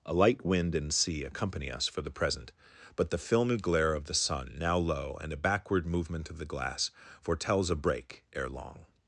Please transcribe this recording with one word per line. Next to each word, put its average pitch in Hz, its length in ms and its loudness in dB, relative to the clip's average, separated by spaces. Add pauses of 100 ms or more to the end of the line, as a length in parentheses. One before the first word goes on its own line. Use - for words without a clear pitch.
A 82 100 -4
light 104 300 6
wind 87 300 2
and 76 180 -2
sea 76 320 0
accompany 71 480 -4
us 62 160 -4
for - 140 -4
the 73 80 -6
present, 71 420 -4 (440)
but 90 160 2
the 92 80 0
filmy 120 380 2
glare 82 360 2
of 76 120 -4
the 76 100 -6
sun, 64 420 -2
now 85 180 2
low, 76 460 0
and 78 100 -6
a 76 60 -4
backward 95 480 0
movement 82 460 -2
of 80 80 -12
the 80 60 -6
glass 67 440 -4 (320)
foretells 92 480 2
a 87 60 4
break 73 560 -2
ere 65 160 -4
long. 65 380 -10 (220)